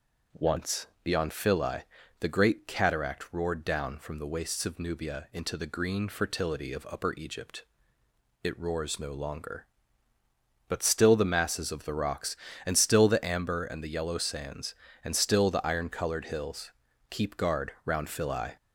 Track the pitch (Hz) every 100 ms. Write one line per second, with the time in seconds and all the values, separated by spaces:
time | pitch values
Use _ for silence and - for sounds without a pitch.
0 | _ _ _ - 80 80 - - - _
1 | 85 85 80 - 107 92 65 - - -
2 | - _ 85 82 107 107 - - 92 80
3 | 71 71 - 87 85 85 78 76 69 71
4 | - 78 73 80 80 - 95 85 85 80
5 | 78 67 - 85 82 82 80 85 87 98
6 | 101 - 101 - 87 73 65 67 - -
7 | 90 - 80 - - - _ _ _ _
8 | _ _ _ _ 90 - 85 82 76 -
9 | 73 71 73 76 - - _ _ _ _
10 | _ _ _ _ _ _ _ 90 - -
11 | 110 110 95 85 85 - 78 76 - 76
12 | 73 71 - - - - - 90 - 110
13 | 110 110 87 87 87 85 87 82 78 80
14 | 82 85 - 78 71 - - - - -
15 | - 87 - 104 98 - 80 85 85 -
16 | 82 80 73 78 71 - - _ _ _
17 | _ - 101 - 90 76 69 - - 78
18 | 76 - 76 65 62 - _